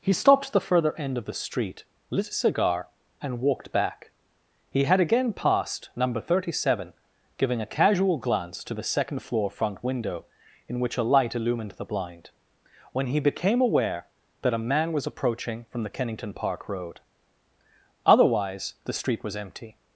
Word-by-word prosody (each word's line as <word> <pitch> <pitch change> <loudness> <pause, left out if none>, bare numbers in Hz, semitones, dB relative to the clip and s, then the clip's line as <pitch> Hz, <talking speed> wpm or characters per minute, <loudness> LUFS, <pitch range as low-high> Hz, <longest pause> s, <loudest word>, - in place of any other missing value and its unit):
He 195 - +3
stopped 275 +6 +7
at 270 - -14
the - - +5
further 165 -4 +2
end 135 -5 -3
of 120 - -4
the - - -6
street, - - -4 0.2
lit - - -1
a - - -12
cigar, 90 0 +1 0.3
and 125 -4 -4
walked 135 +1 0
back. - - -1 0.6
He 140 0 +2
had 185 +5 +5
again 235 +7 +3
passed - - 0
number 125 -1 0
thirty 170 - 0
seven, - - 0 0.4
giving 125 -3 +1
a 110 - -5
casual 185 - +4
glance 85 -8 -2
to - - -6
the - - -7
second - - -1
floor 105 -4 -2
front 100 -1 -3
window, 120 -9 -3 0.4
in 125 +1 -4
which 125 0 -2
a 120 - +2
light 125 0 +4
illumined 115 -2 -2
the - - -7
blind, 90 -6 -6 0.6
when 130 +1 -1
he 145 +5 +1
became 185 - +2
aware 215 - +2 0.3
that 125 -2 +2
a 115 0 -3
man 155 +5 +2
was 150 -4 -1
approaching 115 -2 -3
from 115 0 -5
the 105 - -5
Kennington 110 -2 -5
Park - - -5
Road. 90 -4 -7 1.0
Otherwise 95 -1 +5
the - - -4
street 115 - -2
was 105 -1 -5
empty. 105 +2 -10
125 Hz, 175 wpm, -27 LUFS, 110-155 Hz, 1.0 s, stopped